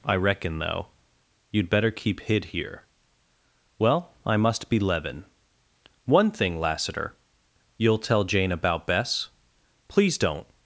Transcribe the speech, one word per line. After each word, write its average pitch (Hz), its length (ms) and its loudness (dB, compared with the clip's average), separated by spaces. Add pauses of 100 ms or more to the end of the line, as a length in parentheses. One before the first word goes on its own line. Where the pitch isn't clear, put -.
I 104 120 0
reckon, 92 440 0
though, 82 280 -4 (640)
you'd 101 180 0
better 107 220 2
keep 104 300 -4
hid 104 240 0
here. - 420 -10 (880)
Well, 139 360 0 (120)
I 107 120 2
must 110 320 0
be 113 100 2
leavin'." 80 460 -2 (800)
"One 190 260 4
thing, 87 280 -2
Lassiter. 78 560 -4 (600)
You'll 110 220 2
tell 110 240 2
Jane 95 280 0
about 85 360 -2
Bess? 107 420 -2 (580)
Please 202 300 2
don't!" 78 300 -2 (180)